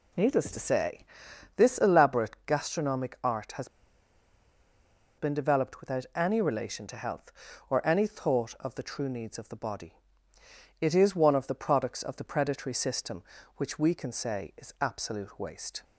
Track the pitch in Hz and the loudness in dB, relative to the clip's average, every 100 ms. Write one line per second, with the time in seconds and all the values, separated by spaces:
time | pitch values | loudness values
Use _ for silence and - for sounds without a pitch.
0 | _ - 220 214 - - - 117 85 - | _ 0 2 2 -2 -10 0 0 0 -6
1 | - - - - - - 247 - 208 170 | -20 -20 -20 -20 -14 4 4 6 6 8
2 | 139 127 107 - - 147 - - 147 131 | 8 4 -2 -6 -2 -2 -2 -4 -2 -2
3 | 127 - 127 110 - - 127 _ _ _ | -4 -4 -2 -2 -6 -10 -12 _ _ _
4 | _ _ _ _ _ _ _ _ _ _ | _ _ _ _ _ _ _ _ _ _
5 | _ _ 151 147 139 139 127 - - 131 | _ _ -2 0 2 2 0 -6 -6 -6
6 | 127 - 175 220 175 107 107 - 101 113 | -4 -2 0 2 0 -2 -6 -10 -12 -8
7 | 120 87 - - - - - 131 151 175 | -8 -8 -14 -20 -20 -20 -2 0 2 2
8 | 214 - 165 127 113 - 127 - - - | 0 -2 0 2 0 -8 -10 -8 -10 -6
9 | 139 120 113 - 110 113 113 101 82 _ | -6 -6 -8 -12 -12 -8 -6 -6 -12 _
10 | _ _ _ _ - - - _ 160 175 | _ _ _ _ -20 -20 -20 _ 2 4
11 | 196 190 151 139 - 135 - 139 127 - | 4 6 6 4 0 -6 2 2 2 -6
12 | 135 - 135 156 143 135 143 123 135 - | -10 -10 -4 -2 0 -2 -6 -4 -4 -4
13 | - 90 - - - _ 139 - 156 175 | -8 -12 -12 -20 -20 _ -8 2 2 2
14 | 127 - 120 104 87 - - - 135 - | -6 -6 -4 -4 -6 -14 -20 -4 -4 -4
15 | - 104 98 - 90 80 - - _ | -6 -6 -8 -8 -10 -10 -14 -14 _